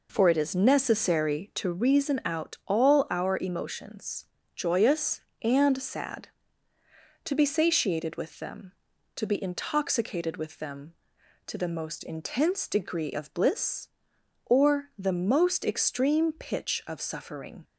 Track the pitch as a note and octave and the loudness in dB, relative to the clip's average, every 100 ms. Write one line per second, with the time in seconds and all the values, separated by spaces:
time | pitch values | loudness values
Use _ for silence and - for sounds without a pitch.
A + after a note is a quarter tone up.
0 | _ - F#3 E3 D3+ F#3 G#3 C#4 - G#3+ | _ 4 4 4 0 4 4 4 4 0
1 | - E3 D#3 D3 G3 - F3+ F3 B3+ C#4 | 2 0 0 -2 -6 -4 -4 0 4 4
2 | C#4 C4+ - E3 - - - G#3 C4+ D4 | 2 -2 -2 -6 -8 -14 -2 2 6 4
3 | - F3+ F#3 F#3+ F3+ F3 - - - - | 2 0 0 0 -2 -4 -6 -10 -12 -14
4 | - - - _ _ - F3 F3+ A3+ D#4 | -12 -14 -16 _ _ -6 0 4 4 2
5 | - - _ _ A3 C4+ C#4+ C4+ - - | -2 -8 _ _ 0 4 4 2 -4 -8
6 | - - - _ _ _ _ _ _ - | -8 -10 -14 _ _ _ _ _ _ -20
7 | _ _ - C4 F#3 - E4+ - G#3 E3 | _ _ -4 2 2 4 2 2 0 0
8 | E3 - D3+ - D#3 - F#3 _ _ _ | -2 -6 -10 -8 -10 -10 -16 _ _ _
9 | _ - G3+ G#3 F3+ F3+ - D4+ D4 - | _ -6 -2 0 -2 -6 -2 -2 0 -2
10 | A3 E3+ E3 F3+ D#3 - D3 C#3 D3 _ | -2 -4 -4 -4 -8 -6 -10 -8 -14 _
11 | _ _ _ _ - E3+ F3 E3 D#3+ - | _ _ _ _ -12 -4 -4 -2 -6 -8
12 | - D#3+ - - E4 G4 - A3 - E3+ | -8 -8 -4 0 0 0 0 -2 0 -4
13 | D#3 - D3+ - G#3+ G#4+ - - - _ | -4 -6 -6 2 2 2 -6 -8 -14 _
14 | _ _ _ _ _ C4 C#4+ C#4+ C#4 - | _ _ _ _ _ 4 6 2 -4 -4
15 | F#3+ F3+ F#3 C#4 F4+ - - G3+ - - | -2 0 2 4 2 2 -4 -2 -4 0
16 | C4+ D4+ D#4+ D#4 - F#3 - - - D#3+ | 2 2 0 -2 -6 -6 -4 -6 -6 -10
17 | - - - D3 - - D#3 | -8 -10 -10 -12 -10 -14 -18